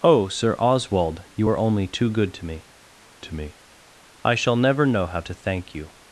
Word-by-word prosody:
"Oh, 105 - +6
Sir 110 +3 0
Oswald, 100 -9 +1
you 110 0 0
are 110 - +1
only 105 -4 0
too 120 +5 -1
good 105 -4 -1
to - - -13
me 80 -1 -11 0.6
to - - -13
me. 75 -1 -11 0.6
I 120 +1 +3
shall 120 +1 +2
never 135 +4 +3
know 105 -9 +1
how 85 0 -6
to 90 +2 -11
thank 95 -1 -6
you." 80 +1 -13
100 Hz, 195 wpm, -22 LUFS, 85-120 Hz, 0.6 s, Oh